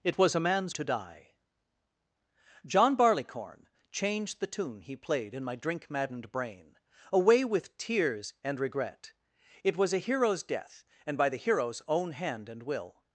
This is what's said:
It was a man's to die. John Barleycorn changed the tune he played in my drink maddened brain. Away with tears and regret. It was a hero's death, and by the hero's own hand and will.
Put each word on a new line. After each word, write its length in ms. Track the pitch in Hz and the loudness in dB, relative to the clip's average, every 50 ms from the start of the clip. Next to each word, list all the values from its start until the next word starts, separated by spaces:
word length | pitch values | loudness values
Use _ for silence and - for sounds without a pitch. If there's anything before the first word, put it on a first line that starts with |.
| _ | _
It 140 | 180 156 | -2 4
was 160 | - 190 170 - | 4 4 4 4
a 60 | 165 | 2
man's 360 | 165 175 190 196 190 180 | 2 2 0 0 -2 -4
to 140 | - - 151 | -6 -6 -2
die. 460 | 131 131 110 95 87 82 76 71 _ _ _ _ _ _ _ _ _ _ _ _ _ _ _ _ _ _ _ _ _ _ _ _ - - - - | -2 -2 -2 -2 -10 -18 -20 -20 _ _ _ _ _ _ _ _ _ _ _ _ _ _ _ _ _ _ _ _ _ _ _ _ -20 -20 -20 -12
John 300 | 139 120 185 226 269 277 | 2 6 6 6 6 6
Barleycorn 720 | 240 240 233 208 151 123 - - 123 104 87 - - - _ _ _ _ _ | 6 6 6 6 4 0 -4 -8 -10 -10 -10 -14 -20 -20 _ _ _ _ _
changed 480 | - - 196 202 208 214 214 196 - _ | -6 -4 -2 -2 -2 -4 -6 -8 -6 _
the 80 | 208 | -6
tune 340 | - - - 190 139 110 101 | -6 -4 -6 -6 -6 -6 -10
he 140 | 92 - 135 | -12 -12 -12
played 380 | - - - 156 135 110 104 107 | -12 -2 -2 -2 -2 -2 -4 -8
in 100 | 135 131 | -8 -6
my 120 | 127 123 | -6 -8
drink 340 | 123 - 160 170 165 - _ | -4 -4 -4 -4 -4 -8 _
maddened 420 | 147 139 139 - 123 123 107 98 | -4 -4 -4 -4 -4 -10 -12 -6
brain. 460 | - 127 127 117 101 90 82 - _ _ _ _ _ - - - | -6 -4 -4 -4 -8 -16 -20 -20 _ _ _ _ _ -20 -8 2
Away 320 | - 190 180 208 233 254 269 | 2 6 8 8 6 6 4
with 340 | 240 220 175 - - _ | 2 0 -2 -2 -4 _
tears 560 | - - - 233 214 170 139 117 104 104 - - _ - | -14 -6 -2 0 2 2 2 0 -4 -8 -12 -16 _ -6
and 160 | 139 143 127 | -6 -2 -2
regret. 540 | 135 131 135 139 123 101 - _ - - _ _ _ _ _ _ _ _ - - - | -2 -2 -2 -2 -4 -4 -6 _ -20 -20 _ _ _ _ _ _ _ _ -20 -2 -2
It 140 | 190 - | 0 2
was 160 | 175 196 175 185 | 2 0 2 2
a 60 | 185 | -2
hero's 440 | 175 226 262 269 247 220 196 170 - | 0 -2 0 2 2 0 0 -2 -4
death, 400 | - 139 101 - - - - _ _ _ _ _ | -6 -6 -6 -6 -10 -20 -20 _ _ _ _ _
and 120 | 156 147 | -6 0
by 120 | 131 143 139 | 2 2 2
the 80 | 131 | 0
hero's 440 | 120 - 226 220 160 123 120 117 - - | -2 0 0 0 2 0 -2 -4 -10 -4
own 260 | - 151 170 180 175 143 | -2 0 0 0 -4 -6
hand 360 | 120 180 160 123 110 107 110 | -6 -6 -6 -6 -6 -10 -12
and 140 | 113 117 120 | -12 -10 -6
will. 380 | 139 147 113 90 92 - _ _ _ | -6 -6 -6 -6 -10 -16 _ _ _